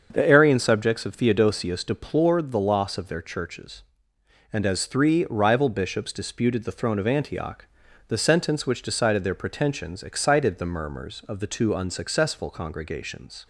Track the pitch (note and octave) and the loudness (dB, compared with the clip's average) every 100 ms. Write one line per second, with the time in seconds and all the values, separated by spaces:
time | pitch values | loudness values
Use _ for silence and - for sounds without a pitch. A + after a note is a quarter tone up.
0 | _ - D3+ C#3+ D3+ B2+ - A2 A2+ A2+ | _ 0 6 8 8 6 4 2 2 0
1 | - - A#2+ G2+ G#2+ - F#2 F2+ - G#2 | -6 0 2 6 4 2 -4 -4 -4 -6
2 | - D3 E3 E3+ D3 A2+ G2 G2+ G2 - | -2 2 4 2 0 0 2 2 0 -6
3 | F2 E2+ - - E2+ - - - _ _ | -8 -10 -8 -8 -8 -12 -18 -20 _ _
4 | _ _ _ _ _ G#2+ G2 F#2 - C3 | _ _ _ _ _ -2 0 -2 -2 2
5 | D3+ E3 - A2 G#2 B2 C#3+ G2 F#2 - | 2 2 0 2 4 4 2 0 -4 -4
6 | - - - - A#2+ A#2+ G2 - A#2+ G2+ | -8 -10 -10 0 0 0 -6 -4 -2 0
7 | G2+ C#3+ C#3+ - - - - _ - - | 0 -2 -2 -6 -8 -10 -20 _ -20 -20
8 | _ A2+ - E3 D#3+ D3+ - A#2+ - - | _ -2 2 2 2 -2 -2 -4 -4 0
9 | A#2 G#2 F#2 F2+ F#2+ - D3 C#3+ D#2+ F2 | 2 2 0 -4 -8 -2 -2 -2 -10 -10
10 | - - - D3 B2+ E2+ F2 E2+ D2+ C2+ | -10 -4 2 4 2 -2 -6 -4 -6 -8
11 | C2+ - - G2+ G2+ - A2+ F2+ F#2 - | -12 -14 -12 -8 -8 0 0 0 -4 -6
12 | - - D#3 - E2 - E2 D#2+ D#2+ D2 | -4 -2 -2 -2 -10 -8 -8 -8 -8 -8
13 | - - - - | -10 -14 -16 -20